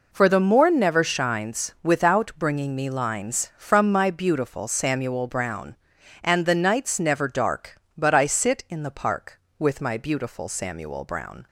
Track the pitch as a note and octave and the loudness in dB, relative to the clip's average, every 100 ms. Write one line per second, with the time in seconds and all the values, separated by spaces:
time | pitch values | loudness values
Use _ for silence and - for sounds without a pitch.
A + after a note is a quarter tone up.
0 | _ - F#3+ F#3+ F#3+ A3+ E4 D#4 F#3 D#3+ | _ 2 4 6 4 6 6 4 4 2
1 | D#3+ - B2+ A2 G#2+ - - _ D#3+ E3+ | 0 -2 -2 -2 -6 -8 -10 _ 0 4
2 | E3+ G3 A3+ - D#3 C#3+ C#3 C3+ C3+ C3 | 4 4 0 -4 -2 -2 -4 -4 -4 -4
3 | A#2+ A2 G#2 A#2+ - _ - G#3 G#3 G3 | -4 -4 -6 -6 -6 _ 2 4 4 2
4 | F#3+ E3 F3+ D3 A#2+ - G#2 - C#3 C3 | 0 0 -2 0 -2 -8 -6 -4 -2 -2
5 | C3 B2+ B2 B2+ B2 G#2 C#2+ - _ _ | -2 -4 -4 -4 -4 -6 -12 -18 _ _
6 | - - - F3 E3+ F3 F3+ A#3+ - - | -20 -8 0 2 2 2 2 0 -2 -2
7 | D#3+ C#3+ C#3 - G#2+ C#2+ - - _ - | 0 0 -2 0 0 -2 -10 -20 _ -2
8 | D3+ D3+ C#3+ - A#3+ C4+ - E3 D3 - | 4 4 4 0 0 -2 -6 -8 -8 -4
9 | A2+ F#2+ - - _ _ D3+ C#3 C3+ A2+ | -4 -4 -8 -20 _ _ -2 0 -4 -4
10 | D3 D3 A#2+ - F#2 - F#2 E2 D#2 C#2 | -4 -4 -4 -10 -10 -8 -8 -8 -8 -10
11 | C#2+ E2+ G1+ G#1 - | -6 -8 -8 -16 -18